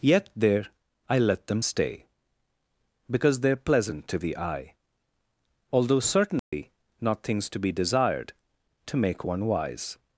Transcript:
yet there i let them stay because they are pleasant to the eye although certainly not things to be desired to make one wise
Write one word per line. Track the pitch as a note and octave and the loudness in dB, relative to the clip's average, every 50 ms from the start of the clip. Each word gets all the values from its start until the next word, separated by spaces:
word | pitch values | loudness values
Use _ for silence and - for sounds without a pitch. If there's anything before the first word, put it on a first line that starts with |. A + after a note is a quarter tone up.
yet | - C3+ E3+ G3+ G3+ - _ | 4 4 4 4 2 -4 _
there | A2 A2 G#2 G2+ G#2 G2+ - _ _ _ _ _ _ _ | 2 4 4 4 2 0 -6 _ _ _ _ _ _ _
i | - C3 C3 | 0 2 2
let | A#2+ G#2 F#2+ - _ | 4 2 2 0 _
them | - G#2 A2 | -4 -2 -2
stay | A2+ - - - D#2 B1+ - - _ _ _ _ _ _ _ _ _ _ _ _ _ _ _ _ _ _ _ _ _ - | -2 -2 -2 -2 -2 -2 -4 -12 _ _ _ _ _ _ _ _ _ _ _ _ _ _ _ _ _ _ _ _ _ -4
because | A#2+ A#2+ - D3 C3+ B2+ | -2 2 2 2 2 4
they | B2+ C3+ | 0 0
are | C3+ C3 | 0 0
pleasant | _ - D3+ B2 G#2 - D#2+ D2+ - | _ 2 2 2 2 0 -6 -10 -8
to | - - E2+ | -6 -6 -4
the | F2 E2 D2 | -4 -4 -4
eye | - E2+ E2+ D#2 C#2 C2 - _ _ _ _ _ _ _ _ _ _ _ _ _ _ _ _ _ _ _ _ | -4 -4 -4 -6 -6 -8 -14 _ _ _ _ _ _ _ _ _ _ _ _ _ _ _ _ _ _ _ _
although | - B2+ B2 A#2+ C3+ C3+ | 2 2 4 4 2 2
certainly | B2 - - G3 G3+ G3+ - C3+ _ _ - D2+ - _ _ _ _ _ _ _ | 2 2 2 2 0 2 -2 -6 _ _ -10 -10 -10 _ _ _ _ _ _ _
not | A#2 A2+ G#2+ - - | -2 -2 -2 -2 -4
things | - A2 G#2 G2 - | -4 -4 -4 -4 -6
to | - G2+ | -6 -4
be | F#2+ F#2+ | -4 -2
desired | E2+ F#2 F2+ F2 A#2+ C3 C3 G#2+ D#2 C2 A1+ - - _ _ _ _ _ _ _ _ _ _ | -2 -2 -2 0 2 2 2 0 -2 -4 -6 -12 -18 _ _ _ _ _ _ _ _ _ _
to | - - | -6 -2
make | C#3 G#2+ F#2+ F2 - - | 0 0 0 -2 -4 -4
one | F2+ F2 F#2 G#2 | -4 -4 -2 -2
wise | A2 G#2 E2 D2+ C#2 A#1+ A#1+ - - - _ _ _ _ | -2 -2 -2 -2 -6 -8 -10 -12 -12 -14 _ _ _ _